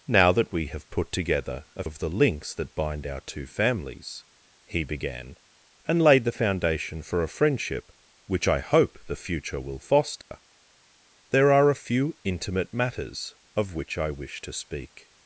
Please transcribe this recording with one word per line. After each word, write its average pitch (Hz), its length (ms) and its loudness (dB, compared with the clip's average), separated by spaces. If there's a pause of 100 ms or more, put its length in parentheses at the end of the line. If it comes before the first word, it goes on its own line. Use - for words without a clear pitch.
"Now 95 240 8
that 90 200 2
we 82 160 -2
have - 220 -10
put - 220 -2
together 71 540 -2 (100)
a 95 80 -8
of 80 160 -8
the 82 100 -4
links 87 460 0
that 73 200 -8
bind 76 300 -4
our 69 160 -8
two - 240 -10
families," 104 800 -4 (400)
he 85 180 -4
began, 67 540 -8 (480)
"and 170 160 2
laid 139 240 8
the 117 80 0
foundation 85 720 -2
for 87 200 -2
a 80 60 -2
friendship - 640 -2 (320)
which 92 220 -2
I 76 140 2
hope - 460 2
the 73 100 -4
future 73 440 -6
will 67 180 -8
foster, - 600 -2 (880)
there 139 200 6
are 143 200 8
a 139 100 -2
few 131 420 0
intimate 92 500 -2
matters 117 600 -4 (220)
of 98 180 -2
which - 240 -4
I 78 120 0
wish 69 320 -10
to - 100 -12
speak. - 580 -12 (140)